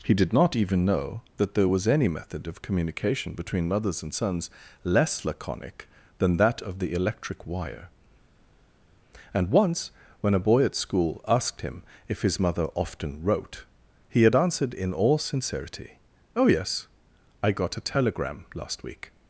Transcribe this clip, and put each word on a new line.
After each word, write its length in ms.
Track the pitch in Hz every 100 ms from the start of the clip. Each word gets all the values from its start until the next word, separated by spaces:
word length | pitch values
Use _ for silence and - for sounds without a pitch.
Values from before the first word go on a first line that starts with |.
He 100 | -
did 200 | 98 87
not 220 | 117 170
even 300 | 120 95 92
know 360 | 92 85 69 110 - -
that 160 | 101
there 140 | - 95
was 200 | 95 101
any 220 | 151 113
method 400 | 78 - 78 82
of 140 | 82
communication 720 | - 92 82 - 104 131 -
between 340 | 82 - 92 85
mothers 340 | 101 107 82
and 120 | 78
sons 360 | - 104 87 - - - -
less 420 | 87 98 156 - 85
laconic 640 | - - 60 62 - - - _ _
than 180 | 90 87
that 240 | 107 123
of 180 | 104 92
the 140 | 90
electric 520 | 87 95 - - 90 78
wire; 440 | 90 80 55 - _ _ _ _ _ _ _ _ _ _ _ _ - -
and 180 | 101 90
once, 420 | 147 190 165 - - - _
when 140 | 104
a 120 | 98
boy 200 | 101 123
at 100 | 123
school 460 | - - 95 82 - -
asked 320 | 120 - -
him 240 | 69 78 - - -
if 140 | 107
his 180 | 104 -
mother 260 | 92 85 80
often 460 | - 87 - 76 73
wrote, 460 | 85 101 - - - _ _ _ _
he 140 | 120
had 120 | 113
answered 380 | 127 175 - 127
in 180 | - 92
all 280 | 87 110 151
sincerity: 840 | - 135 - 69 69 - - - _ _ _
"Oh 120 | 226 254
yes 400 | 82 95 - - _ _ _ _ _
I 80 | 107
got 260 | 98 92 -
a 40 |
telegram 680 | - 143 120 90 69 78 -
last 280 | - - -
week." 300 | 60 - - _